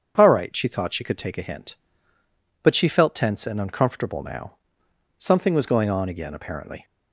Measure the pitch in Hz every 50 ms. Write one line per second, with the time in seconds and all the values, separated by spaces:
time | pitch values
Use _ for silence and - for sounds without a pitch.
0 | _ _ _ - 208 190 123 92 90 - - - - 127 - - 90 85 - -
1 | - - 104 - - 95 - - 90 - 78 - - - - _ _ _ _ _
2 | _ _ _ _ _ _ _ _ _ _ _ _ _ 165 - - - 156 - -
3 | 160 151 _ - - 110 104 - - 113 107 104 101 90 - - 131 123 - -
4 | 123 98 - 71 65 64 62 - - - _ _ _ _ _ _ _ _ _ _
5 | _ _ _ _ - - 185 185 - 196 170 151 131 - 131 113 107 104 98 95
6 | 95 92 87 85 80 73 76 76 - - 82 71 - - - - - _ _ _
7 | _ _